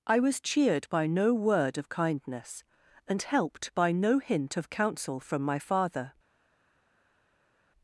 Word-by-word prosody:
I 225 +1 +5
was 270 +1 +2
cheered 260 - +2
by 165 -3 +1
no 190 +8 +3
word 205 - +2
of 145 -1 -6
kindness 140 -7 -4 0.4
and 195 0 -1
helped 280 +4 -1
by 175 -1 +4
no 210 +10 +3
hint 160 - -2
of 170 -4 -4
counsel 210 -11 -2
from 145 +2 -4
my 140 0 -1
father. 160 -6 -2
175 Hz, 140 wpm, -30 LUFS, 145-220 Hz, 0.4 s, I